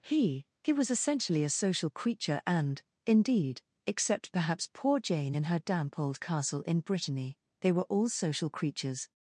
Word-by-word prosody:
He 205 - +1 0.2
he 305 - +3
was 275 -4 +1
essentially 230 - +2
a 150 - 0
social 175 +1 +1
creature 165 - -2
and 145 -6 +1 0.2
indeed 215 - +4 0.3
except 210 0 0
perhaps 170 -1 0
poor 280 +1 +2
Jane 150 - -1
in 150 +1 0
her 170 +1 +1
damp 165 -4 -2
old 140 -3 -3
castle 145 -3 -2
in 170 0 +1
Brittany 145 -7 -3 0.2
they 185 -1 +4
were 180 +1 +1
all 210 +4 +2
social 165 -7 -1
creatures. 135 -3 -4
170 Hz, 160 wpm, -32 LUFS, 145-210 Hz, 0.3 s, indeed